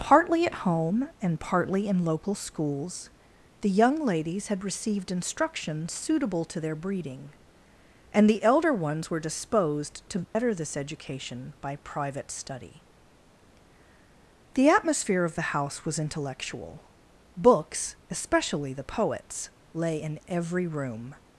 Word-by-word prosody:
Partly 335 +4 +7
at - - -5
home, 180 - +1
and 170 -5 0
partly 190 +3 +1
in 185 -3 +2
local 160 +4 -1
schools, 155 -3 -5 0.5
the 210 - +2
young 240 +10 +5
ladies 180 - -1
had 205 -3 -3
received 200 0 -3
instruction 175 - -2
suitable 275 - 0
to 160 +2 -7
their 160 -1 -3
breeding, 150 -6 -7 0.8
and 210 0 +8
the 215 -1 +5
elder 300 - +6
ones 160 - -2
were 165 - 0
disposed 155 - -1
to 200 - -3
better 220 +7 0
this 155 -6 -5
education 140 -2 -8
by 140 0 -6
private 140 -2 -6
study. - - -10 1.7
The 270 +2 +7
atmosphere 310 - +4
of 165 - -2
the 170 0 -1
house 140 -1 -2
was 160 -1 -2
intellectual; 150 -4 -6 0.4
books, 245 +8 +5 0.2
especially 175 - 0
the 140 - -8
poets, - - -3 0.2
lay 165 -1 -1
in 155 0 -6
every 175 0 -1
room. 135 -4 -7
170 Hz, 130 wpm, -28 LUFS, 150-210 Hz, 1.7 s, and